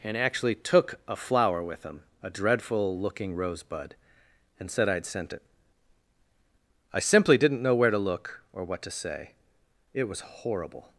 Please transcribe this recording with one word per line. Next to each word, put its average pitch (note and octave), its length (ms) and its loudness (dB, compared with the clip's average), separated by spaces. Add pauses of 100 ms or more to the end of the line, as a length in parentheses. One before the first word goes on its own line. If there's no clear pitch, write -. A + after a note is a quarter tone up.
And G#2+ 140 -6
actually A#2+ 380 0
took - 520 4
a G#2 80 -6
flower G#2 480 2
with E2+ 200 -10
him D2+ 180 -14 (220)
a G2+ 60 -10
dreadful G2+ 720 0
looking F#2+ 360 -6
rosebud E2+ 600 -6 (640)
and F#2 100 -12
said G#2+ 200 0
I'd F2 160 -2
sent F2 280 -8
it. - 100 -12 (1500)
I - 80 -2
simply - 380 6
didn't C3+ 240 2
know B2+ 140 2
where A#2+ 140 6
to G#2 80 2
look F#2+ 440 -4 (100)
or F#2+ 120 -8
what F2+ 180 -8
to G2 80 -12
say. D2+ 420 -10 (600)
It C3 100 -2
was F#2+ 180 -8
horrible!" F2 680 -8 (120)